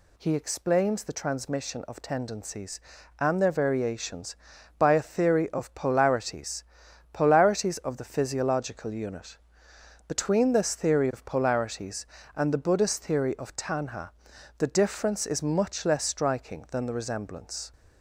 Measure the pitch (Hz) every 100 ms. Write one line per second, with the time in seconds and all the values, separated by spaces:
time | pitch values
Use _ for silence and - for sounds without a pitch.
0 | _ _ 165 156 - - 175 175 196 214
1 | - - 151 135 123 139 - 120 - 120
2 | - 131 120 110 - 107 95 - - -
3 | - - 147 185 190 160 139 131 120 117
4 | - 87 87 - - - - _ 151 156
5 | - - 170 160 160 135 - - 139 131
6 | 135 123 - 78 71 - - - - -
7 | _ - 151 156 196 208 190 170 - 123
8 | - - 135 135 131 131 127 - 113 110
9 | 104 92 - - _ _ - - - -
10 | - - - 202 254 233 - - 165 151
11 | 135 120 - 135 131 120 113 - 98 -
12 | - - - - 147 143 165 180 208 -
13 | - 151 131 - 131 - - 151 143 117
14 | 80 _ - - - _ 143 - 202 -
15 | 214 208 - 147 151 165 196 - 175 147
16 | - - 143 131 - 82 - 127 123 120
17 | 117 110 101 90 - - - - - _